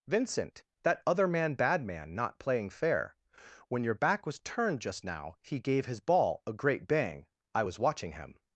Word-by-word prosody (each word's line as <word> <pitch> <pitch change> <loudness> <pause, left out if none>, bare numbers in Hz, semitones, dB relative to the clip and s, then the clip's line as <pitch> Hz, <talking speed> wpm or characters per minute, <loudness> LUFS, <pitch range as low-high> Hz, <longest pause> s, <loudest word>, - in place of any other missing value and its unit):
"Vincent, 225 +5 -1 0.2
that - - +3
other 195 -2 +5
man 165 -4 +1
bad 175 +3 +3
man 85 -5 -9
not 120 +2 -3
playing 120 -7 0
fair. - - 0 0.5
When 125 -1 -1
your 115 -1 +2
back 195 - +2
was 150 -2 -6
turned 210 - -1
just 100 0 -6
now, 80 -4 -7
he 145 - -5
gave 135 +2 +1
his 125 -4 -6
ball 175 - +4
a 110 - -5
great 135 +4 +1
bang. 95 - +1 0.3
I - - +3
was - - -3
watching - - 0
him." - - -14
130 Hz, 190 wpm, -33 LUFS, 105-165 Hz, 0.5 s, other